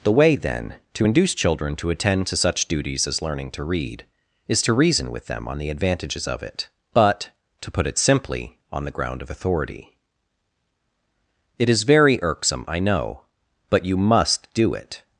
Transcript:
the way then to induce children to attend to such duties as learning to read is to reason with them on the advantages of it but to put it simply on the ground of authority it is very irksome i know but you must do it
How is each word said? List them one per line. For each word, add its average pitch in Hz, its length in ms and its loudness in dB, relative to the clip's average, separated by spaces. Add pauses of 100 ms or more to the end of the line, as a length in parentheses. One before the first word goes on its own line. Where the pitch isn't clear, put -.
the - 80 2
way 151 240 6
then 58 400 -6 (180)
to 113 120 0
induce 131 320 4
children 76 420 0
to 85 120 -4
attend 95 380 0
to 90 100 -4
such - 300 0
duties 69 400 -4
as 69 140 -6
learning 69 300 -6
to 73 120 -10
read 73 420 -4 (420)
is 110 160 0
to 120 100 2
reason 120 380 2
with 60 160 -10
them 58 200 -6
on 69 120 -6
the 73 100 -4
advantages 78 580 -2
of 64 140 -6
it - 280 -10 (240)
but 104 380 4 (300)
to - 100 -12
put 82 160 -2
it 69 100 -4
simply 65 600 0 (140)
on 71 140 -6
the 71 60 -8
ground 65 300 -6
of 67 80 -12
authority 76 680 -4 (1600)
it 117 120 2
is 107 140 2
very 143 380 6
irksome 71 460 -2
i 82 100 -4
know 87 440 -2 (480)
but 98 140 2
you 92 120 0
must 101 560 2
do 107 220 0
it - 280 -14 (180)